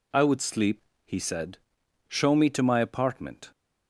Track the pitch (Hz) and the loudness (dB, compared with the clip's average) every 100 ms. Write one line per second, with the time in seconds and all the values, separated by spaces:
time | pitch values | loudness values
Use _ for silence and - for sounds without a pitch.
0 | _ 135 147 135 - - 104 107 _ _ | _ 2 2 0 -4 0 -2 -2 _ _
1 | _ 95 - 85 82 - _ _ _ _ | _ -8 -6 -6 -8 -12 _ _ _ _
2 | _ - 143 151 151 139 127 120 113 - | _ 0 2 4 2 2 2 2 0 -2
3 | 127 - 69 58 - _ _ _ | -4 -4 -14 -14 -20 _ _ _